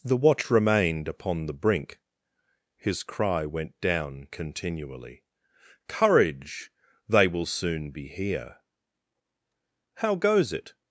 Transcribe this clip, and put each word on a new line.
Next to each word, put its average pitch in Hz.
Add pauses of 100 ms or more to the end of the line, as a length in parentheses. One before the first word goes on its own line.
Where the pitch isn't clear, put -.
The 123
watch 143
remained 107
upon 82
the 76
brink, 78 (760)
his -
cry 90
went 80
down 73
continually:' 76 (640)
Courage! 101 (360)
They 104
will 85
soon 80
be 69
here. 76 (1400)
How 214
goes 190
it - (160)